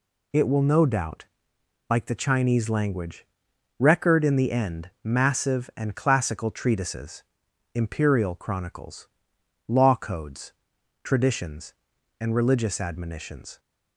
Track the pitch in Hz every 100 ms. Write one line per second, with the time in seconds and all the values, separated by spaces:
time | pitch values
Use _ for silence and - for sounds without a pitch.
0 | _ _ _ 151 117 139 139 156 151 110
1 | 80 - - _ _ _ _ _ _ 120
2 | - 117 - 131 127 123 110 110 104 90
3 | 85 - _ _ _ _ _ _ 135 170
4 | 180 160 151 139 131 120 101 82 82 _
5 | 110 123 135 131 139 131 120 - 107 -
6 | 143 135 - 107 110 - 127 104 87 65
7 | 73 - _ _ _ _ _ 120 113 -
8 | 147 131 98 87 - 95 87 - 78 -
9 | - _ _ _ _ _ - 123 131 127
10 | - 87 76 67 - _ _ _ _ _
11 | - 127 131 - 82 76 - _ _ _
12 | _ _ 113 113 120 131 110 - 90 82
13 | 85 80 - 67 - - _ _ _